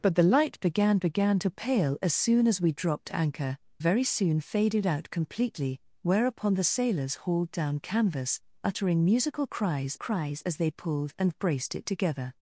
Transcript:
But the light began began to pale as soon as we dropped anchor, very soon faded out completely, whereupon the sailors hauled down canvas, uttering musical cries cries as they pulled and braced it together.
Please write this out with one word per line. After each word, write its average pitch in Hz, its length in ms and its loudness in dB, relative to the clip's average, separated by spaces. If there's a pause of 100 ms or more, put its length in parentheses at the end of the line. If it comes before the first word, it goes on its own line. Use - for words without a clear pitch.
But 185 140 2
the 175 80 6
light 262 360 4
began 208 400 2
began 202 400 2
to 165 120 0
pale 185 500 0
as 170 140 0
soon 233 320 2
as 208 140 2
we 170 120 2
dropped 151 400 -4
anchor, 147 460 -2 (180)
very 185 260 2
soon 165 380 0
faded 214 460 0
out 156 240 -2
completely, 156 680 -4 (220)
whereupon 208 540 0
the 185 80 0
sailors 170 520 0
hauled 175 360 -2
down 147 300 -2
canvas, 170 600 -2 (240)
uttering 180 400 0
musical 247 400 0
cries 147 500 -4
cries 151 480 -4
as 165 160 -4
they 165 120 0
pulled 147 480 -4
and 185 220 0
braced 151 340 -2
it - 120 -8
together. 147 480 -4 (220)